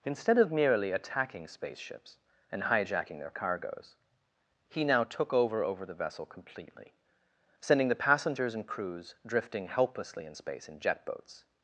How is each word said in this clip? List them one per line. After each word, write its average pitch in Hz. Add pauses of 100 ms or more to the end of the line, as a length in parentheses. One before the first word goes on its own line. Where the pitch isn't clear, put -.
Instead 226
of 196
merely 123
attacking 95
spaceships - (340)
and 98
hijacking 92
their 73
cargoes, - (720)
he 156
now 131
took 139
over 110
over 95
the 92
vessel 80
completely, - (680)
sending 135
the 120
passengers 139
and 107
crews 90 (100)
drifting 107
helplessly 120
in 78
space -
in 76
jet -
boats. - (180)